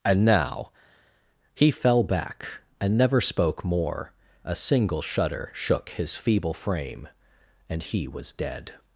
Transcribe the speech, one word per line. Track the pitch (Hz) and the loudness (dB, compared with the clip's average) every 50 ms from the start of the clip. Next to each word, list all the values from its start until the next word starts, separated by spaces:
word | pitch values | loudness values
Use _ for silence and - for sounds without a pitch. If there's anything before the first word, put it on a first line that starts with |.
| _ | _
And | 101 98 95 107 | 4 4 6 6
now" | 113 107 87 71 127 - - 110 - _ _ _ _ _ _ _ _ _ _ _ _ _ _ _ _ _ | 6 6 4 2 0 -4 -8 -10 -12 _ _ _ _ _ _ _ _ _ _ _ _ _ _ _ _ _
He | - 147 156 | 4 4 4
fell | 127 - - 123 120 120 110 | 4 2 2 4 4 4 2
back, | - 95 82 73 - - _ - - - - _ _ _ _ | 2 0 -2 -2 -6 -12 _ -14 -14 -14 -16 _ _ _ _
and | 101 98 107 | 0 2 4
never | 113 127 123 135 123 | 4 4 4 4 2
spoke | - - - - 90 80 - - - | 0 0 0 2 0 0 0 -2 -2
more. | 87 85 87 82 73 - - - - _ _ _ _ _ _ _ | -2 0 0 0 -2 -4 -6 -10 -12 _ _ _ _ _ _ _
A | - 87 | -6 -4
single | - - - 143 127 110 90 82 78 | -2 0 2 2 2 2 0 -2 -4
shudder | - - - - 90 73 73 - - - - | -4 -4 -2 -2 0 -2 -2 -6 -10 -12 -10
shook | - - - - - - - | -10 0 0 0 0 0 -10
his | - - 85 78 - | -8 -6 -4 -4 -4
feeble | - - 117 110 98 85 82 80 | -2 0 2 2 2 0 -2 -6
frame, | - - 104 92 80 71 64 - - - - _ _ _ _ _ _ _ _ _ _ _ _ | -4 -4 -4 -4 -2 -4 -8 -10 -12 -14 -18 _ _ _ _ _ _ _ _ _ _ _ _
and | 82 82 | -6 -6
he | - - - 98 73 | -4 -4 -4 -4 -4
was | 65 65 67 64 - | -4 -8 -10 -12 -12
dead. | - - 73 69 60 - - - - - _ _ _ | -8 -8 -6 -6 -6 -10 -14 -16 -18 -20 _ _ _